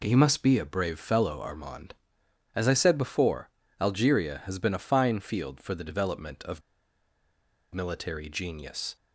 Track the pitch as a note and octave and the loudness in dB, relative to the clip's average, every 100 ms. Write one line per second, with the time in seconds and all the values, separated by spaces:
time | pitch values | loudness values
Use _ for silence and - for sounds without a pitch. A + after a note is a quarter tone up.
0 | G#2+ B2 D3 - C3+ B2 D2+ F#2 E2+ D#2+ | 6 6 6 4 4 4 2 -2 -2 -4
1 | - A2+ G2 D2 G#1+ D2+ C#3 B2+ - - | 0 0 2 -4 -10 -10 -12 -12 -16 -20
2 | _ _ _ _ _ G2+ A2+ C3+ F#3 D3+ | _ _ _ _ _ 0 2 6 4 4
3 | B2+ - B2 C2 - _ _ _ G2+ F#2+ | 0 2 2 2 -8 _ _ _ -2 2
4 | B2 B2+ D#2 C#2+ - F#2+ G#2+ F#2 - C3+ | 4 4 0 -6 -8 -2 -2 -2 0 2
5 | B2+ G#2+ - G#2 C#2 C#2 - F2 D#2 E2 | 2 0 -4 -6 -6 -10 -8 -6 -4 -2
6 | G2 - E2 C#2+ - D2+ _ _ _ _ | -2 -4 -8 -12 -10 -10 _ _ _ _
7 | _ _ _ _ _ _ _ F2+ F2+ E2+ | _ _ _ _ _ _ _ -6 -6 -6
8 | - D#2 D#2 - F2 D#2 C#2 - - - | -6 -8 -8 -8 -8 -8 -10 -10 -10 -12
9 | _ | _